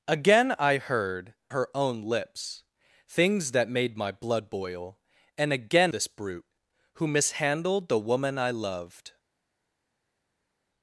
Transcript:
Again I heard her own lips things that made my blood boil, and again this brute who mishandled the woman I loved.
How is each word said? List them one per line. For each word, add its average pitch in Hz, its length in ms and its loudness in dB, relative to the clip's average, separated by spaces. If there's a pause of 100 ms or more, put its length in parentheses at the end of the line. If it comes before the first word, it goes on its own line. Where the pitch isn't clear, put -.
Again 202 500 4
I 143 200 2
heard 98 580 -2 (120)
her 127 280 -2
own 131 260 0
lips - 640 -6 (460)
things 180 420 2
that 117 180 2
made 123 280 -2
my 104 140 -4
blood 110 380 -2
boil, 92 500 -8 (380)
and 147 140 2
again 143 420 2
this 107 160 -4
brute 92 380 -8 (500)
who 160 140 -2
mishandled 156 800 0
the 120 100 2
woman 131 400 0
I 123 140 -2
loved. 92 600 -8 (1700)